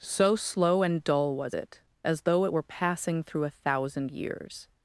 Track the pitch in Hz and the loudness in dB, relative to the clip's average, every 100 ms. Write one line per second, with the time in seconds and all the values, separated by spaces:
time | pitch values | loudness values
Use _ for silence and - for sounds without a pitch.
0 | - - 196 220 - - 175 185 180 165 | -6 2 4 2 -2 2 4 4 2 0
1 | - 143 143 139 135 - - - _ _ | 2 2 2 -2 -4 -6 -6 -18 _ _
2 | - 160 - 175 190 165 - - 175 175 | -2 0 2 2 2 0 -4 -2 -2 0
3 | - 165 156 156 147 - 143 135 135 139 | -2 -4 -2 -2 -4 -2 -2 0 -2 -4
4 | 135 - - - - - - _ | -6 -6 -6 -8 -10 -16 -20 _